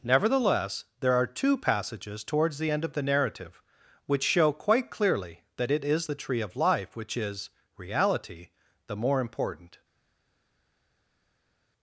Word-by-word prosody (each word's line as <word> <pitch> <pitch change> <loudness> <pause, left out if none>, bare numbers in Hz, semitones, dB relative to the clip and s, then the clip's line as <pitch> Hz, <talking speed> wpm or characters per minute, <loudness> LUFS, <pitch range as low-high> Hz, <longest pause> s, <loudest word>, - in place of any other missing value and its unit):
Nevertheless, 205 - +3
there 130 -2 +3
are 125 0 +3
two 275 - +1
passages 105 - -2
towards 150 +3 0
the 155 0 -1
end 150 +1 -1
of 165 - -4
the 145 - -2
narrative 140 -3 -1 0.4
which 140 -1 +1
show 160 -5 +5
quite 220 - +2
clearly 90 - -1
that 125 +2 -2
it 145 0 +1
is 155 +3 0
the 145 - -4
Tree 130 -4 -3
of 105 -5 -6
Life - - +1
which 110 +1 -6
is, 100 -3 -4 0.3
reality, 85 -1 -1 0.4
the 105 - -6
more 130 +5 +1
important. 90 - -5
135 Hz, 140 wpm, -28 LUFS, 105-155 Hz, 0.4 s, show